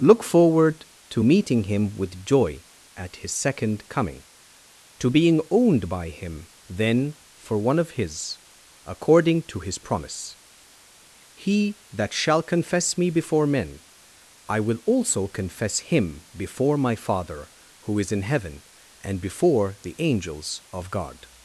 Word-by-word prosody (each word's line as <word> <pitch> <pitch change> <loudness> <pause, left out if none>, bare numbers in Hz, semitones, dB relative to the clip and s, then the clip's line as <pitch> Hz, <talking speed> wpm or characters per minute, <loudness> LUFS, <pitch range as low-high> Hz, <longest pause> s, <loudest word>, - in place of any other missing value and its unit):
Look 220 +1 +8
forward 160 -2 +5 0.2
to 115 - 0
meeting 125 - +4
Him 105 0 -2
with 95 -1 -7
joy 95 - +2 0.3
at - - -12
His - - -6
Second 110 -7 -2
Coming, - - -4 0.7
to 125 - +1
being 160 +4 +5
owned 180 - +4
by 90 -2 -6
Him 85 -3 -12 0.2
then 115 +9 0 0.2
for 110 - -4
one 125 +9 +2
of 170 -1 0
His, 85 - -5 0.4
according 165 +1 +4
to 105 - -10
His 95 -1 -6
promise:" - - -6 1.0
He 205 +1 -1
that 105 -2 -3
shall 155 0 +3
confess 175 +2 0
Me 180 0 +2
before 160 -2 +1
men, 115 - -2 0.7
I 105 +2 +1
will 115 +1 -1
also 225 - +2
confess 95 -3 -3
him 75 -3 -1
before 145 +3 -1
My 125 -5 +1
Father 95 -4 -5 0.3
who 105 -1 -3
is 100 0 -2
in 105 - 0
Heaven 95 - -4 0.4
and 95 -2 -6
before 100 - +1
the - - -11
Angels 110 - -3
of 90 0 -9
God.'' - - -8
115 Hz, 140 wpm, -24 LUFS, 95-160 Hz, 1.0 s, Look